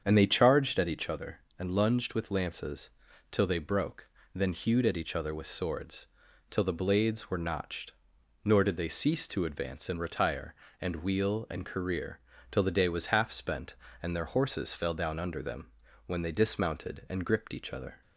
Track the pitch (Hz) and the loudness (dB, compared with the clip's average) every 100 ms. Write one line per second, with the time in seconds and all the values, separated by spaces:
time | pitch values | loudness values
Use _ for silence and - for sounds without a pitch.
0 | 101 104 101 - 127 143 135 - 87 76 | 6 6 8 8 8 8 4 0 0 -2
1 | - 80 - - _ - 92 95 107 123 | -4 -6 -8 -14 _ -8 -2 2 2 2
2 | - 113 - 98 87 - 73 73 - _ | 0 -4 -2 -2 -2 -4 -8 -8 -12 _
3 | _ - _ - 92 87 76 101 85 - | _ -20 _ 0 2 0 0 0 0 -8
4 | - _ _ 92 95 85 110 120 120 85 | -20 _ _ 0 0 0 2 4 4 0
5 | 80 85 76 78 78 - 87 71 - - | -2 -4 -2 -6 -6 -4 -4 -4 -8 -14
6 | - _ _ _ _ - 92 82 95 101 | -16 _ _ _ _ -2 0 0 2 4
7 | 110 110 - 90 85 82 - - - _ | 2 -2 -4 -4 -2 -4 -6 -10 -12 _
8 | _ _ _ _ 104 104 98 82 82 - | _ _ _ _ 4 6 6 2 0 2
9 | 147 165 - - 82 71 65 67 - 85 | 2 0 -2 -2 -2 -4 -8 -6 -6 -4
10 | 82 - 92 69 - - - _ 90 80 | -4 0 0 0 -8 -18 -20 _ -6 -4
11 | 90 95 98 107 - - - 95 90 85 | -2 0 0 -2 -4 -8 -6 -4 -2 -4
12 | - - _ - - - 95 87 90 85 | -6 -12 _ -20 -2 0 2 2 2 0
13 | - 110 117 - - 73 - - - - | 2 2 2 -4 -4 -6 -8 -16 -20 -8
14 | 85 85 82 - - - 65 - 85 80 | -4 -2 -2 0 0 -2 -4 -2 -2 -2
15 | 82 80 90 71 69 67 64 - - - | -2 -2 -4 -4 -6 -8 -12 -20 -20 -20
16 | - 87 85 80 78 - 85 76 - 69 | -6 -4 -2 2 2 2 -2 -2 -8 -12
17 | - 95 90 110 - - - 65 62 - | -6 -6 0 0 0 -10 -8 -8 -10 -14
18 | _ | _